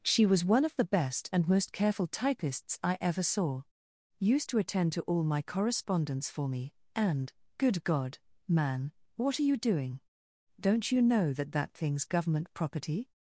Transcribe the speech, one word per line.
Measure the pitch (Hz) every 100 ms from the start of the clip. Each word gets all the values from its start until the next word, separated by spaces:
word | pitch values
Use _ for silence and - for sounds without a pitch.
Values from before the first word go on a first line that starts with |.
"She | - -
was | 208 190
one | 180 233
of | 311
the | -
best | 202 185 131 - -
and | 185 160
most | 190 -
careful | - 208 208 175
typists | - 269 269 147 - - -
I | 180 185
ever | 185 170
saw. | 175 - 165 135 - _ _ _ _ _
Used | 196 277 -
to | 233
attend | 180 190 170
to | 165
all | - 175
my | 156 147
correspondence | - 185 214 240 - 180 147 135 -
for | - 139
me | 127 131 _ _
and | - 208 139 131 _ - -
Good | 262 185
God, | - 151 131 - _ _ -
man, | 165 143 131 139 _ _
what | - 262 262
are |
you | 285 269
doing? | 240 165 131 131 _ _ _ _ _ -
Don't | 196 226 -
you | 254
know | 240 233 160
that | 135 143
that | 147 139
thing's | - 151 143 -
Government | 175 165 156 170
property?" | - 156 147 - 165 254 _